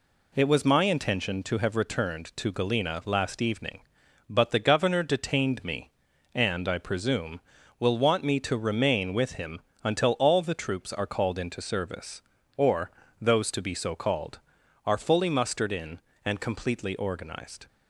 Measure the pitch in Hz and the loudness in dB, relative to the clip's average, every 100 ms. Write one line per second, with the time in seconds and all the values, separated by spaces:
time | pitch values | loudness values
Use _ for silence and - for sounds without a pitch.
0 | _ _ _ - 139 147 139 143 202 165 | _ _ _ 0 4 4 6 4 4 0
1 | - 95 - 95 - 110 113 110 104 - | 0 0 0 -4 -2 0 0 0 -2 -2
2 | 95 80 82 - 113 92 95 117 87 82 | -2 -4 -10 -6 -4 -2 -2 -2 -2 -6
3 | - 101 92 - 117 107 - - _ _ | -2 -2 -2 -2 -2 -2 -8 -12 _ _
4 | _ _ - 110 120 113 120 156 180 180 | _ _ -2 2 4 2 4 4 4 0
5 | 160 139 - 139 135 127 90 76 - _ | 0 -2 0 0 2 -2 -6 -8 -10 _
6 | _ _ _ 127 113 87 92 90 - 92 | _ _ _ 0 0 0 -2 -2 -2 -4
7 | 110 123 82 82 _ - - _ 120 117 | 0 -2 -4 -12 _ -20 -20 _ 0 4
8 | 139 175 143 139 - 120 110 107 139 113 | 2 2 0 -2 0 -2 0 2 2 2
9 | 92 101 127 - 82 80 _ _ 110 107 | 0 0 -2 -4 -10 -10 _ _ -4 2
10 | 127 - 139 180 165 160 - 95 - - | 2 4 4 4 0 -6 -4 -4 -4 -6
11 | 98 - 95 90 87 - - 104 85 - | -4 0 0 0 -6 -8 -4 -4 -4 -8
12 | - - _ _ _ - 139 87 - _ | -12 -18 _ _ _ 2 2 2 -4 _
13 | _ _ 110 113 104 - 92 87 90 80 | _ _ 2 4 2 -4 -6 -4 -6 -2
14 | - 85 - - _ _ _ _ - 104 | -2 -2 -4 -14 _ _ _ _ -2 0
15 | - 170 180 139 120 - 107 95 80 85 | 4 2 4 0 0 -2 -2 -2 -6 -12
16 | _ _ 101 104 - 107 127 120 101 95 | _ _ -4 -2 -4 -4 -4 -2 -4 -4
17 | 101 90 80 80 - - - _ | -4 -4 -8 -12 -14 -18 -20 _